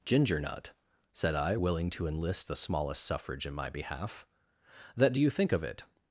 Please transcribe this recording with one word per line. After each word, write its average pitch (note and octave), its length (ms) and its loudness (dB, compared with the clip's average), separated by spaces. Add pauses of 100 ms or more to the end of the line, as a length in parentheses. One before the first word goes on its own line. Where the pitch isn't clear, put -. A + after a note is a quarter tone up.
"Ginger A#2+ 340 4
Nut," - 320 -6 (420)
said D#2+ 220 0
I, D#2+ 220 2
willing F2 360 0
to E2+ 160 -4
enlist E2 420 -2
the D2 80 -2
smallest D2 480 -2
suffrage C#2+ 420 -4
in C#2+ 80 -6
my C#2 140 -4
behalf, C#2+ 580 -8 (720)
"that B2+ 160 6
do C#3 80 2
you C#3+ 120 6
think G3 220 2
of E2 100 0
it?" A#1+ 200 -8 (280)